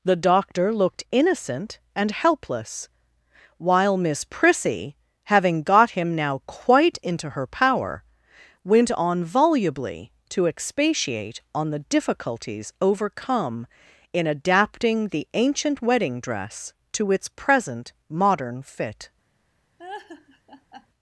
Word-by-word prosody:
The 185 0 +3
Doctor 185 +2 +2
looked 190 -5 -1
innocent 260 - 0 0.2
and 200 +1 0
helpless, 210 - -2 0.7
while 185 +3 +3
Miss 160 -6 -1
Prissy, 330 - +1 0.3
having 185 -6 +3
got 205 +9 +6
him 170 -2 -2
now 145 -4 -2
quite 275 +7 +4
into 165 -4 -5
her 135 -2 -6
power, 260 - 0 0.6
went 225 +5 +5
on 175 -3 -1
volubly 165 - 0 0.2
to 185 -3 0
expatiate 155 - -2
on 155 +1 -3
the 145 -1 -6
difficulties 120 - -4
overcome 200 - -2 0.4
in 175 -1 -1
adapting 205 - +1
the 155 -4 -5
ancient 275 +4 0
wedding 215 - +1
dress 110 -4 -8 0.2
to 210 -3 -1
its 190 -1 -1
present 145 - 0 0.2
modern 155 -8 0
fit. - - -10
185 Hz, 105 wpm, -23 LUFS, 145-230 Hz, 0.7 s, got